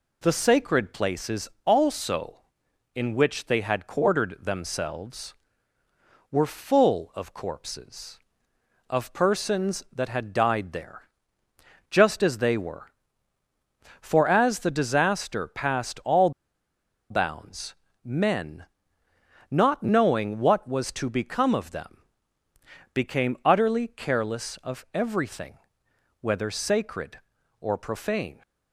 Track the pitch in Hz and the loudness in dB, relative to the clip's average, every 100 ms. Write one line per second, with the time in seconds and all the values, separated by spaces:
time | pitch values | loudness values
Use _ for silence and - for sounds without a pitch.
0 | _ _ 170 - - 262 - 139 101 - | _ _ 0 2 4 4 4 0 0 -2
1 | 98 90 - 110 - _ - 233 302 - | -2 -2 -6 -6 -8 _ 2 4 4 -2
2 | - 87 - - _ _ _ _ _ 127 | -4 -4 -4 -16 _ _ _ _ _ -4
3 | 120 113 147 - - 117 101 104 - - | -4 2 0 0 -2 -2 0 -2 -2 0
4 | 196 160 104 - 104 95 85 - 78 80 | 2 2 -2 -4 -6 -6 -6 -6 -6 -6
5 | 107 - - _ _ _ _ _ _ _ | -12 -14 -16 _ _ _ _ _ _ _
6 | _ _ _ 139 151 - - 277 226 92 | _ _ _ 0 0 -4 2 6 6 2
7 | 82 - 92 - 98 73 - - - - | -6 -12 -12 -8 -8 -8 -12 -14 -16 -18
8 | - - _ _ _ _ _ _ _ 127 | -18 -20 _ _ _ _ _ _ _ -4
9 | - - 185 208 - 196 190 180 - 127 | -4 0 2 2 -2 -2 -2 -4 -10 -6
10 | 127 123 110 98 113 110 95 85 - - | -4 -4 -4 2 4 2 -2 -10 -12 -20
11 | _ _ _ _ _ _ _ _ _ 180 | _ _ _ _ _ _ _ _ _ 4
12 | 208 - 185 117 120 117 85 80 - _ | 4 6 0 2 0 0 -4 -12 -18 _
13 | _ _ _ _ _ _ _ _ - - | _ _ _ _ _ _ _ _ -20 -20
14 | - 160 147 196 247 214 170 147 127 139 | 2 4 6 4 4 0 -2 -2 0 2
15 | 175 202 - 110 78 - 143 131 120 - | 2 0 -6 -6 -6 -4 -2 -2 -6 -10
16 | 123 165 185 - _ _ _ _ _ _ | 0 2 2 0 _ _ _ _ _ _
17 | _ 104 87 76 - 95 - - _ _ | _ -2 -2 -4 -16 -14 -16 -16 _ _
18 | 123 135 208 139 78 82 - _ _ _ | -6 0 0 0 -6 -14 -20 _ _ _
19 | _ _ _ _ _ 147 247 294 226 220 | _ _ _ _ _ 2 4 2 2 4
20 | 220 113 104 107 131 202 127 131 123 - | 4 2 -2 0 2 2 0 -4 -4 -6
21 | 131 120 - - 262 156 87 82 - _ | -4 -2 -4 0 0 0 -4 -12 -12 _
22 | _ _ _ _ _ _ _ - _ - | _ _ _ _ _ _ _ -20 _ -6
23 | 123 139 123 123 151 190 220 226 233 - | -2 -2 -2 0 4 4 4 -2 -6 -8
24 | - 123 110 117 - - 123 131 - 175 | -2 -2 -2 -6 -10 -12 -12 -12 -8 -4
25 | 233 208 131 - 76 - _ _ _ _ | -2 -2 -4 -8 -14 -16 _ _ _ _
26 | _ _ 117 101 107 - - 208 220 - | _ _ -2 -2 -2 -6 0 0 0 -10
27 | 76 - _ _ _ _ 107 101 - 110 | -12 -16 _ _ _ _ -4 -4 -4 -8
28 | - 214 98 - _ _ _ | -4 -4 -6 -12 _ _ _